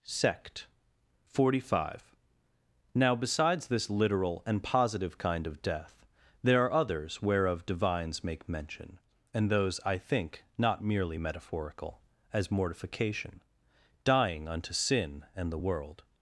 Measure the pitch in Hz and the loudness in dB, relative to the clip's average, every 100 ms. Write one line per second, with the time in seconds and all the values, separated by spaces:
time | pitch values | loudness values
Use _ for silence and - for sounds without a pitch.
0 | - - 123 85 - - - _ _ _ | -8 0 0 0 -12 -16 -16 _ _ _
1 | _ _ _ - 131 131 - 92 78 - | _ _ _ 2 4 4 0 0 0 -10
2 | - _ _ _ _ _ _ _ _ 123 | -18 _ _ _ _ _ _ _ _ 2
3 | 131 120 120 - 160 180 - 117 - 101 | 2 2 0 2 2 2 0 -2 0 2
4 | 107 98 90 85 - 104 - 131 120 104 | 4 4 0 -2 -2 -2 2 2 2 0
5 | 92 - 90 85 80 73 98 78 76 - | -6 -2 -2 0 -4 -4 -4 -4 -8 -20
6 | - _ _ _ 123 127 123 156 123 80 | -20 _ _ _ 4 4 4 2 0 -2
7 | 78 - 101 101 95 87 85 90 98 87 | -6 -2 2 4 2 0 -4 0 0 0
8 | 82 80 87 80 - 82 76 - - 92 | -4 -6 -6 -6 -6 -6 -6 -14 -16 -18
9 | _ _ _ 113 104 104 95 87 101 92 | _ _ _ 0 2 4 2 -2 -2 -4
10 | - 131 80 - _ - 117 101 107 104 | 0 -2 -2 -10 _ 0 0 0 0 0
11 | 87 80 80 82 - 82 76 - 76 - | 0 -2 -4 -6 -8 -6 -6 -8 -12 -12
12 | _ _ _ 107 92 98 90 82 95 - | _ _ _ -2 0 0 0 -4 -10 -4
13 | 107 101 - - _ _ _ _ _ _ | -4 -4 -10 -16 _ _ _ _ _ _
14 | - 131 110 80 78 82 - 92 - 131 | 4 4 4 -2 -4 -6 -4 -4 0 0
15 | 80 73 - 95 85 80 92 85 71 82 | 0 -8 -12 -6 -4 -2 -2 -2 -6 -16
16 | _ _ | _ _